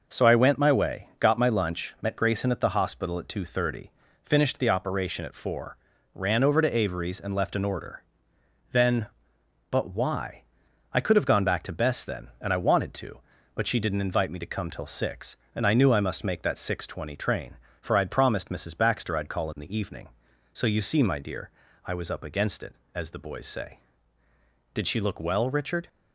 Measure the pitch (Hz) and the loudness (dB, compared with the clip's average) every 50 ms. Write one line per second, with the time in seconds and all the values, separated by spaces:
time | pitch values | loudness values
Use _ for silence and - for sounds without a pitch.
0 | _ _ - - 127 117 120 117 123 135 143 - 143 147 135 107 87 73 60 - | _ _ 0 6 8 8 8 8 6 4 4 4 4 4 4 4 2 0 -2 -8
1 | - - _ _ - 110 110 110 123 123 113 101 87 82 82 - - - - _ | -12 -20 _ _ 2 2 4 4 2 2 2 2 0 0 -2 -6 -8 -12 -12 _
2 | - 110 - - 117 113 113 - - 127 123 - - 101 92 104 95 - - - | -4 -4 -2 0 0 0 2 0 0 -2 0 0 0 0 2 2 0 0 -2 -6
3 | 101 85 87 87 82 - - 101 90 - - 95 87 80 64 - - - _ _ | -4 -4 -4 -4 -6 -6 -6 -6 -6 -4 -4 -2 -2 -2 -4 -6 -14 -18 _ _
4 | _ _ _ _ _ - 139 143 151 135 - - 127 117 95 92 - 95 95 98 | _ _ _ _ _ 2 4 4 4 2 0 0 2 2 2 2 0 -2 -2 0
5 | 95 90 - - 87 - - - - 101 82 69 60 - - _ _ _ _ _ | -2 -2 -4 -6 -8 -8 -10 -6 -6 -4 -4 -4 -8 -10 -14 _ _ _ _ _
6 | _ _ _ 101 95 98 110 117 131 143 143 156 156 147 92 117 107 95 90 90 | _ _ _ -4 0 0 2 4 4 4 4 4 2 2 2 2 0 0 0 -2
7 | 87 87 92 - 78 101 98 98 95 - - 101 98 101 95 82 - - - - | -4 -4 -4 -6 -6 -4 -2 -2 -2 0 -2 -2 -2 -2 -2 -4 -6 -10 -16 -16
8 | _ _ _ _ _ _ _ _ _ _ _ _ _ _ - 123 123 123 123 120 | _ _ _ _ _ _ _ _ _ _ _ _ _ _ 2 4 4 4 4 0
9 | 107 - _ _ _ _ _ _ _ _ _ _ _ _ - - - 90 90 101 | -2 -4 _ _ _ _ _ _ _ _ _ _ _ _ -2 -2 -2 -2 -4 -2
10 | 123 151 151 90 60 58 - - _ _ _ _ _ _ _ _ _ _ - 131 | -2 -2 -2 -4 -6 -8 -12 -16 _ _ _ _ _ _ _ _ _ _ -2 -2
11 | - - 214 214 139 - 117 101 98 95 90 87 - - 85 85 117 131 120 - | 2 4 4 4 6 4 4 4 4 2 0 0 -2 -6 -2 0 0 0 2 0
12 | - - 64 57 58 - - _ - 101 92 92 87 127 170 160 101 69 - - | -2 -4 -8 -10 -10 -16 -18 _ -2 -2 -2 0 2 2 2 2 0 -2 -8 -10
13 | - - - - _ _ _ _ _ _ _ - 107 - - 120 104 107 95 101 | -10 -10 -14 -16 _ _ _ _ _ _ _ -4 -4 0 0 0 0 0 0 0
14 | 98 95 90 107 95 82 80 90 85 - - - 90 82 - - 78 - - - | -2 0 2 0 0 0 -4 -8 -8 -6 -6 -6 -6 -6 -6 -8 -6 -4 -4 -2
15 | 113 78 69 - - - - _ _ _ _ - 113 101 107 123 135 135 120 104 | -2 -4 -6 -8 -10 -10 -10 _ _ _ _ -2 0 2 4 6 6 6 6 4
16 | 98 95 87 - - 98 90 - - 87 76 - - - 101 - - - - 90 | 2 0 -2 -2 -4 -4 -4 -2 -2 -4 -4 -2 -2 -2 -2 -4 -6 -10 -8 -8
17 | 80 76 73 - - - 117 90 69 62 65 - _ _ _ _ - - 113 101 | -8 -8 -8 -6 -4 -2 -2 -2 -4 -10 -16 -20 _ _ _ _ -2 2 2 2
18 | 98 92 - - 135 131 113 95 - - 92 85 - 85 80 - 110 117 113 - | 2 2 2 4 4 4 2 0 -2 -4 -6 -6 -6 -8 -2 2 2 2 2 0
19 | - - 82 78 78 78 - 90 80 78 76 - - - 101 110 101 - - 58 | -4 -4 -4 -4 -4 -4 -4 -4 -4 -4 -6 -8 -8 -6 -4 -4 -4 -4 -8 -14
20 | - - - _ _ _ _ _ _ _ _ - - 113 104 107 104 - - 156 | -14 -16 -20 _ _ _ _ _ _ _ _ -2 0 0 0 0 0 2 2 2
21 | 127 95 76 71 69 76 71 53 50 - _ _ _ _ _ _ _ - 90 90 | 2 2 2 -2 -4 -8 -10 -10 -10 -14 _ _ _ _ _ _ _ -6 -4 -4
22 | 87 85 87 76 - 78 - 95 107 104 - - - 53 - _ _ _ _ 87 | -4 -4 -6 -6 -6 -6 -2 0 0 0 0 -4 -6 -12 -16 _ _ _ _ -8
23 | 85 80 - 78 76 76 71 - - - - - 52 - - _ _ _ _ _ | -6 -6 -10 -12 -10 -10 -10 -6 -6 -6 -6 -6 -6 -10 -14 _ _ _ _ _
24 | _ _ _ _ _ _ _ _ _ _ _ _ _ _ _ - 101 - - 113 | _ _ _ _ _ _ _ _ _ _ _ _ _ _ _ -4 -2 -2 -2 0
25 | 101 104 - - 80 85 90 104 120 127 135 147 143 - - 170 165 - _ _ | 0 -2 -2 -2 -4 0 0 0 0 0 -2 -4 -2 -2 -4 -6 -6 -8 _ _
26 | _ _ | _ _